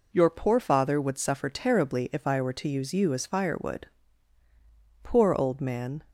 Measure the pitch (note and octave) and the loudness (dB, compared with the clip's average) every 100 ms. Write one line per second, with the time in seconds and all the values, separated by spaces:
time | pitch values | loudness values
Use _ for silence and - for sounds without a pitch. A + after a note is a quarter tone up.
0 | _ F#3 E3 - G#3 A#3+ - C#3 E3 D3 | _ 4 4 4 0 0 2 2 2 0
1 | C#3 - - C#3 C#3+ - B3+ A#3 C3+ B2+ | -2 -4 -4 -2 -4 -4 0 2 2 -2
2 | B2 D3+ D3 C3+ B2+ B2+ D3+ C#3 C3+ F#3 | -4 -4 -2 -2 -2 -4 -4 -4 -2 0
3 | G3 C3 - F#3+ F#3+ - - - - _ | 0 0 -2 -2 -2 -4 -6 -8 -12 _
4 | _ _ _ _ _ _ - - _ _ | _ _ _ _ _ _ -20 -20 _ _
5 | - B3 G3+ - C3+ C3 C3 A#2+ B2 D3+ | 0 4 4 4 0 -2 -4 -4 -6 -8
6 | - | -12